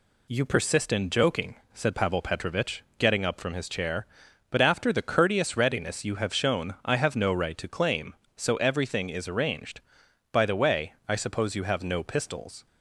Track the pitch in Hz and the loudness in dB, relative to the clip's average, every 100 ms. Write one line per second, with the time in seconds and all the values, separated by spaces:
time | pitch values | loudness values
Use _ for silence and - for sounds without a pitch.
0 | _ _ _ 123 139 - - 156 - 104 | _ _ _ -4 2 2 4 0 2 0
1 | 95 - 170 - - - _ - 113 - | 2 4 4 4 -6 -12 _ -4 -2 0
2 | 92 90 - 90 92 90 127 - _ _ | 0 0 -2 -4 -2 -2 -4 -8 _ _
3 | 113 104 92 - 90 87 - - 85 85 | 4 4 0 -2 -6 -6 -6 -4 -2 -4
4 | - - - _ _ 123 131 175 254 156 | -8 -20 -20 _ _ 2 4 4 0 -2
5 | - - 180 208 175 - 123 117 80 - | 0 4 4 4 0 2 2 0 -6 -6
6 | 104 101 107 - 135 107 82 104 - 123 | -6 -2 -2 0 0 0 -4 -6 -2 2
7 | 123 117 98 90 82 82 92 - 170 87 | 2 2 2 2 -2 -4 -10 -2 0 0
8 | 80 - _ - - 117 127 143 135 110 | -6 -16 _ -6 -2 2 2 0 -2 -2
9 | 92 85 87 92 151 90 - - _ _ | -2 -6 -4 -2 -2 -4 -10 -18 _ _
10 | _ _ _ 117 107 98 143 90 78 _ | _ _ _ 2 4 4 2 2 -2 _
11 | - 107 104 - 107 98 92 92 90 90 | -4 -4 -2 -2 -2 -2 -2 -2 0 -4
12 | 80 147 - - 52 - _ _ | -2 -6 -6 -12 -12 -18 _ _